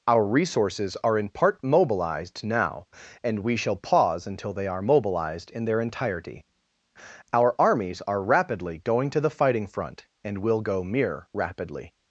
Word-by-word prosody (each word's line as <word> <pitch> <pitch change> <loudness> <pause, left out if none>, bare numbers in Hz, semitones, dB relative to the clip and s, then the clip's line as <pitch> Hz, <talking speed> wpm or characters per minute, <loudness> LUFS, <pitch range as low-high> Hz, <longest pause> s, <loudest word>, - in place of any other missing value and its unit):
Our 115 -3 +6
resources 105 - 0
are 110 -1 +3
in 105 -1 -2
part 180 - +1
mobilized 90 - +1
now, 110 +1 -1 0.4
and 115 -3 -1
we 120 +3 0
shall 110 - -1
pause - - +2
until 100 +1 -7
they 100 -1 -5
are 95 -1 -4
mobilized 90 - +1
in 115 -1 -6
their 110 0 +1
entirety. 115 0 -5 0.9
Our 120 0 +5
armies 90 -1 +3
are 100 0 -2
rapidly 90 - +1
going 120 - 0
to 155 - +1
the 155 - +2
fighting 130 -8 +1
front, - - -9 0.2
and 100 -2 -6
will 110 +2 +1
go 95 -4 -2
mere 120 +10 -2
rapidly. - - -6
110 Hz, 160 wpm, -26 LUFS, 95-120 Hz, 0.9 s, Our